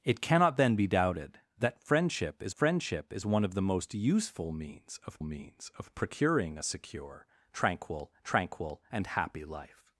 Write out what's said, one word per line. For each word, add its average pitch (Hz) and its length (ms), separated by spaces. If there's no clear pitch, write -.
It 123 180
cannot 165 360
then 123 180
be 104 120
doubted, 90 520
that - 240
friendship 151 580
is 101 140
friendship 151 580
is 101 140
one 104 180
of 95 120
the 98 80
most 95 300
useful 107 600
means 78 520
of - 180
means 73 540
of - 200
procuring 123 600
a 76 60
secure, - 640
tranquil 85 600
tranquil, 85 680
and 101 160
happy 82 380
life." 76 400